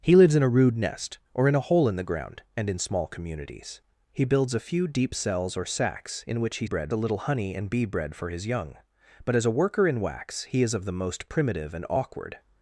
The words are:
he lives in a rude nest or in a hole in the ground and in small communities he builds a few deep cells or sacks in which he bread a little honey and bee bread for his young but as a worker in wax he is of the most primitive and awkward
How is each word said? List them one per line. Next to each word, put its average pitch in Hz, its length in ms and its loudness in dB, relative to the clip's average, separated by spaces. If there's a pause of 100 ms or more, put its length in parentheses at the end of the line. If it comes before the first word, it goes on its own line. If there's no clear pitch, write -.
he 175 120 6
lives 180 200 10
in 151 60 6
a 131 80 4
rude 123 280 6
nest - 420 -4 (120)
or 127 160 2
in 143 60 4
a 143 60 2
hole 160 280 4
in 101 80 0
the 90 80 -4
ground 80 380 -6 (160)
and 107 100 -2
in 92 120 -2
small 90 260 -2
communities 76 760 -10 (300)
he 139 140 0
builds 131 300 2
a 110 120 -4
few 175 200 -2
deep 131 260 -2
cells 92 420 -2
or 92 80 -4
sacks - 640 -6
in 117 160 -4
which 113 160 -4
he 113 80 -4
bread 82 280 -2
a 113 60 0
little 110 220 -2
honey 104 360 -2
and 95 140 -6
bee 120 160 0
bread 82 280 -4
for 87 160 -8
his 87 160 -8
young 98 300 -6 (480)
but 123 100 0
as 117 120 4
a 113 100 2
worker 185 320 2
in 120 140 0
wax 73 420 -6
he 127 180 0
is 113 120 2
of 95 100 -4
the 98 80 -4
most 90 380 -6
primitive 85 440 -2
and 85 160 -8
awkward - 480 -4 (240)